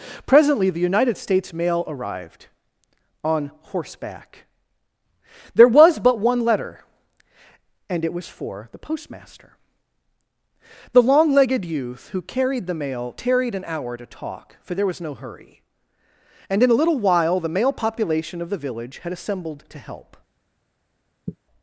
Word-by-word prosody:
Presently 285 -8 +5
the 170 -2 -5
United 200 +5 +1
States 185 -2 -2
mail 170 +1 -1
arrived, 140 -5 -9 0.8
on 155 -2 -1
horseback. - - -10 1.1
There 235 - +11
was 305 +7 +8
but 250 -2 +3
one 240 +3 +1
letter, 230 -2 -1 1.1
and 175 -3 -3
it 165 - -2
was 175 0 -7
for 105 +4 -11
the - - -17
postmaster. 315 +1 -11 1.4
The 250 - +9
long 285 +5 +4
legged 260 -6 +3
youth 130 -7 -7
who 185 - -4
carried 255 +3 -3
the 180 - -3
mail 130 -6 -6
tarried 250 -3 0
an 190 - -7
hour 125 -7 -6
to 120 - -15
talk, - - -12
for - - -7
there 200 +2 -1
was 180 -2 -4
no 155 -4 -7
hurry; 130 -2 -16 0.9
and 195 +4 0
in 250 - +6
a 235 - +6
little 315 +1 +2
while 180 -4 +2
the 165 - -4
male 210 +12 +1
population 175 - -3
of 170 - -7
the 200 - -3
village 125 -3 -9
had 175 0 -7
assembled 175 -5 -7
to - - -15
help. - - -15
185 Hz, 145 wpm, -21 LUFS, 160-245 Hz, 1.4 s, There